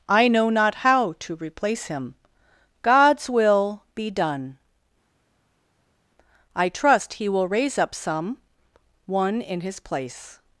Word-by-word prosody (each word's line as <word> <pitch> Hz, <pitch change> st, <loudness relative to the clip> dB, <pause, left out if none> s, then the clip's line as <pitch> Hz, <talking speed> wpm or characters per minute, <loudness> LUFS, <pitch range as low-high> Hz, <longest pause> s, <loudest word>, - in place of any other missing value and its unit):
I 215 Hz, +5 st, +6 dB
know 225 Hz, -1 st, +3 dB
not 215 Hz, -1 st, +3 dB
how 260 Hz, -8 st, +3 dB
to 170 Hz, -, -9 dB
replace 205 Hz, +8 st, -6 dB
him. 135 Hz, -6 st, -9 dB, 0.7 s
God's 280 Hz, +3 st, +5 dB
will 210 Hz, -3 st, +2 dB
be 220 Hz, -1 st, -6 dB
done! 145 Hz, -9 st, -4 dB, 2.0 s
I 180 Hz, +1 st, +1 dB
trust 280 Hz, +9 st, +2 dB
He 210 Hz, -3 st, -5 dB
will 190 Hz, -2 st, 0 dB
raise 255 Hz, +7 st, -1 dB
up -, -, 0 dB
some 170 Hz, -, -5 dB, 0.7 s
one 195 Hz, +4 st, -1 dB
in 185 Hz, -5 st, -7 dB
his 190 Hz, +1 st, -9 dB
place. 130 Hz, -2 st, -10 dB
205 Hz, 125 wpm, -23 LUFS, 175-230 Hz, 2.0 s, I